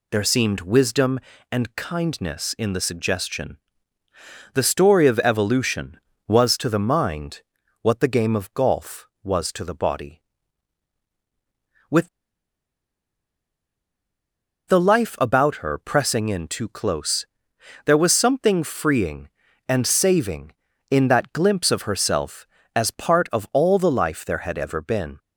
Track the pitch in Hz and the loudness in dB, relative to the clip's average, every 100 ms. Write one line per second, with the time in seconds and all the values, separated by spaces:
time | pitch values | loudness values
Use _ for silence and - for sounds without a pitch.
0 | _ 104 104 127 110 98 87 123 123 - | _ -2 0 0 0 -2 2 4 4 0
1 | 131 131 - - _ 123 117 - - 170 | 0 -2 -10 -20 _ -4 -4 -8 -8 -4
2 | 170 - 85 73 - - 110 92 - 85 | -4 -4 -8 -6 -10 -6 -4 -4 -6 -6
3 | - 90 - - 73 73 _ _ _ _ | -4 -4 -4 -8 -12 -14 _ _ _ _
4 | _ _ - - - - 123 - 190 196 | _ _ -20 -20 -6 -2 -2 4 4 6
5 | 147 110 123 110 101 127 123 - 69 80 | 6 4 2 2 2 0 -2 -6 -10 -16
6 | _ _ - 110 123 - 127 107 107 156 | _ _ 2 2 4 0 -2 -2 0 0
7 | 117 76 73 - _ _ _ _ 110 113 | -2 -6 -10 -16 _ _ _ _ -2 0
8 | 135 117 110 110 95 - 127 80 - - | 0 2 2 0 -4 0 0 0 -4 -18
9 | - _ 95 90 80 - 87 82 87 71 | -20 _ -2 -2 -2 -10 -10 -2 -2 -2
10 | 71 - _ _ _ _ _ _ _ _ | -10 -18 _ _ _ _ _ _ _ _
11 | _ _ _ _ _ _ _ _ _ 156 | _ _ _ _ _ _ _ _ _ -2
12 | 175 _ _ _ _ _ _ _ _ _ | -2 _ _ _ _ _ _ _ _ _
13 | _ _ _ _ _ _ _ _ _ _ | _ _ _ _ _ _ _ _ _ _
14 | _ _ _ _ _ _ _ 185 180 226 | _ _ _ _ _ _ _ 4 6 4
15 | 226 - 123 127 147 - 78 73 - 147 | 2 -4 0 2 2 0 -6 -6 -2 0
16 | 127 120 110 95 78 - 110 - 107 80 | 0 -2 -2 -4 -6 -8 -10 -4 -4 -2
17 | - - - _ _ _ - - - 151 | -4 -6 -8 _ _ _ -20 -8 0 2
18 | 170 - 240 269 220 185 151 - 160 135 | 2 2 2 2 2 0 -2 -4 0 0
19 | 85 71 71 _ _ _ - 131 120 - | -2 -6 -18 _ _ _ -2 -2 0 2
20 | 190 185 101 76 76 _ _ _ _ 139 | 2 2 0 -8 -12 _ _ _ _ 2
21 | 131 120 - 151 190 196 - 107 - 98 | 4 2 0 0 0 0 -2 -2 -2 -4
22 | - 78 71 - _ _ _ 120 113 - | -2 -2 -4 -12 _ _ _ -4 -4 -6
23 | - 170 170 113 104 135 175 196 180 120 | 0 0 2 -4 -2 0 2 2 2 2
24 | 82 80 - 82 90 78 73 80 80 110 | -2 -4 -6 -6 -4 -6 -6 -6 -4 -4
25 | 78 67 _ | -4 -12 _